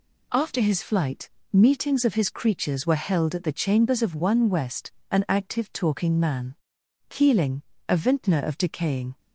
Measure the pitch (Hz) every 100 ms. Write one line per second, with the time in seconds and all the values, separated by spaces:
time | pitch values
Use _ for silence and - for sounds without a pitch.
0 | _ _ _ 262 311 - 208 196 - 202
1 | 135 - - - _ 190 233 277 294 269
2 | 226 220 202 - 233 202 - 135 170 151
3 | - 185 160 170 165 - - 214 233 240
4 | 226 156 175 233 226 180 123 - - -
5 | _ 196 - 196 196 233 220 - 165 143
6 | 165 165 165 131 127 - _ _ _ _
7 | _ - 285 226 139 135 _ - - 180
8 | 196 277 - 156 147 139 170 - 165 131
9 | 127 - _